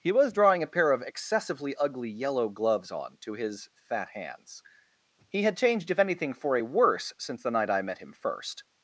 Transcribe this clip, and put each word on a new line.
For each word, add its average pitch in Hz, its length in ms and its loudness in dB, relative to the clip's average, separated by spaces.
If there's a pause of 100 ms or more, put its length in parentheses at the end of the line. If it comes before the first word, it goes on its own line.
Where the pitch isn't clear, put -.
He 170 100 0
was 247 220 4
drawing 196 300 6
a 147 40 -2
pair 160 240 2
of 123 120 2
excessively 143 720 -4
ugly 127 340 -2
yellow 120 400 0
gloves 104 420 0
on 69 300 -8
to 110 120 -10
his 107 420 -6
fat 104 340 -6
hands. - 540 -14 (680)
He 202 140 -2
had 208 120 2
changed 220 360 0
if 175 80 2
anything 175 340 0
for 135 240 0
a 117 60 2
worse 131 560 2
since - 240 -10
the 123 80 -2
night 110 200 0
I 98 120 2
met 95 160 -6
him 69 160 -18
first. - 500 -8 (200)